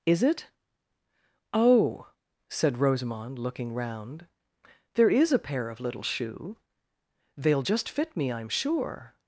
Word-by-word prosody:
'Is, 170 +4 +4
it? 305 +5 +2 1.1
Oh,' 235 +2 +5 0.4
said 140 -6 0
Rosamond 125 -3 -1
looking 125 -1 -6
round 120 +7 -7 0.7
'there 230 -2 +6
is 310 +5 +4
a 255 - +5
pair 130 -5 -5
of 115 0 -12
little 125 -1 -6
shoe; 130 - -5 0.8
they'll 145 -1 +2
just 210 - 0
fit 315 +2 -3
me, 140 -5 -1
I'm 115 -2 -7
sure.' 305 - -2
135 Hz, 130 wpm, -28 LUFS, -, 1.1 s, there